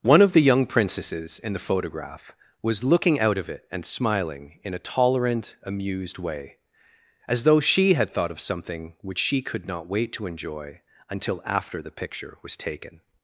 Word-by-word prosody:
One 145 - +10
of 195 -2 +5
the 165 - +9
young 135 -2 +6
princesses 85 -8 -1
in 110 -3 -6
the 95 - -4
photograph 95 +1 -5 0.3
was 115 0 0
looking 165 +2 +4
out 110 -2 +3
of 95 - -5
it - - -13
and - - -7
smiling 80 - -1
in 100 - -7
a 90 - -5
tolerant, 125 -3 +1
amused 95 -2 -5
way, 75 -6 -8 0.7
as 120 0 0
though 155 0 +7
she 190 +5 +5
had 110 -7 +1
thought 85 -2 -2
of 80 - -11
something 85 -1 -6
which 95 -2 -5
she 135 -1 +2
could - - -7
not 85 -3 -7
wait 105 +5 -2
to 105 - -5
enjoy 75 -4 -9 0.3
until - - -3
after - - -3
the - - -13
picture - - -9
was - - -4
taken. - - -9
100 Hz, 180 wpm, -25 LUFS, 85-125 Hz, 0.7 s, One